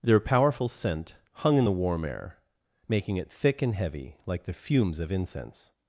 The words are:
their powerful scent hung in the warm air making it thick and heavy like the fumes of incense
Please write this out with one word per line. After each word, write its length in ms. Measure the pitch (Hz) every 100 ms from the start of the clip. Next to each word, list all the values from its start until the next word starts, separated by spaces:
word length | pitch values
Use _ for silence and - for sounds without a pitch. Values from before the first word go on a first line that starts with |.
their 160 | 120 110
powerful 480 | - 127 143 - 123
scent 460 | - 107 80 80 - _
hung 280 | - 156 143
in 80 |
the 80 | 113
warm 320 | 92 90 85
air 360 | 78 55 50 - _ _ _ _ -
making 300 | 107 104 95
it 140 | -
thick 320 | - 143 139
and 120 | 131
heavy 440 | 98 87 76 65 -
like 180 | - 90
the 100 | -
fumes 460 | 85 - 143 98 80
of 100 | 82
incense 640 | 95 90 - 58 - - _